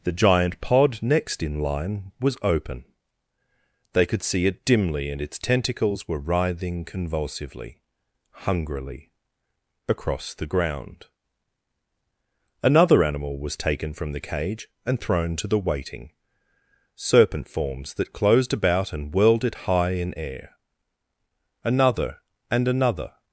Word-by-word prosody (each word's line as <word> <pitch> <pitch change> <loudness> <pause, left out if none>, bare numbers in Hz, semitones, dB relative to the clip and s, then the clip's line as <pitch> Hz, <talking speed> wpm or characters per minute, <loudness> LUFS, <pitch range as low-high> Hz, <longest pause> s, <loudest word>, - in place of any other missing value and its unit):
The 90 - -1
giant 90 -1 +4
pod 130 -2 +4
next 145 - +1
in 75 -1 -4
line 90 +8 -4
was 135 0 0
open 70 -7 -2 1.1
they - - +5
could - - -3
see 95 -1 +1
it 95 -2 -1
dimly 85 - +2
and 70 0 -6
its 75 - -6
tentacles 115 -5 0
were 80 - -3
writhing 85 +2 -2
convulsively, 80 -5 -7 0.5
hungrily, 75 -7 -5 0.8
across - - -3
the - - -7
ground. 80 -3 -3 1.6
Another 160 +7 +7
animal 70 -1 -3
was 75 +1 -6
taken 75 -1 -2
from 75 -1 -6
the 75 - -6
cage 100 +9 -5 0.2
and 130 0 -1
thrown 85 -1 0
to 85 +6 -4
the 105 +1 +2
waiting, 75 -8 -5 0.8
serpent - - +4
forms 70 0 -5
that - - -4
closed 120 +5 +4
about 90 +2 +1
and 75 -1 -7
whirled 110 +4 +5
it 125 - -3
high 90 -1 +2
in 90 0 -3
air. 65 -5 -9 1.1
Another 130 +1 +2 0.3
and 120 +2 +2
another! 125 -2 0
90 Hz, 125 wpm, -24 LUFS, 75-110 Hz, 1.6 s, Another